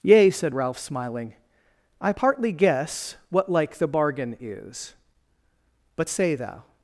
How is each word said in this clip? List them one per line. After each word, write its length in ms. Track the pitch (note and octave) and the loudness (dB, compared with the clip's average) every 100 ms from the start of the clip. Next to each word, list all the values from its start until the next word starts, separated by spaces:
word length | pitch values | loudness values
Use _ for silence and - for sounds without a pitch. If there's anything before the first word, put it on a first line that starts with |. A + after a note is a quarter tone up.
"Yea," 300 | F3+ G#3+ G3 | 8 8 8
said 240 | F#3 D#3+ | 4 -4
Ralph, 260 | C3 B2+ B2+ | -2 -4 -6
smiling, 560 | - C3+ B2 A#2 A2+ - _ _ _ _ _ _ | -8 -8 -6 -8 -10 -14 _ _ _ _ _ _
"I 140 | G3 | -4
partly 420 | G3+ C4 C4+ A#3 | 0 0 2 -2
guess 640 | E3 F#3+ C3 D#3 - - - _ | 2 2 2 -4 -10 -12 -16 _
what 200 | F3+ F#3+ | 0 2
like 280 | F3 D3+ - | 0 0 -2
the 100 | D#3+ | -2
bargain 480 | D#3 D3+ C#3 A#2+ A#2 | 2 0 -2 -8 -8
is; 540 | A#2+ G2 G2 - - _ _ _ _ _ _ _ _ _ _ - | -10 -12 -12 -16 -16 _ _ _ _ _ _ _ _ _ _ -6
but 140 | E3 | -4
say 260 | - F3+ | 0 0
thou." 300 | C#3 G#2+ G2 _ _ | 0 -6 -12 _ _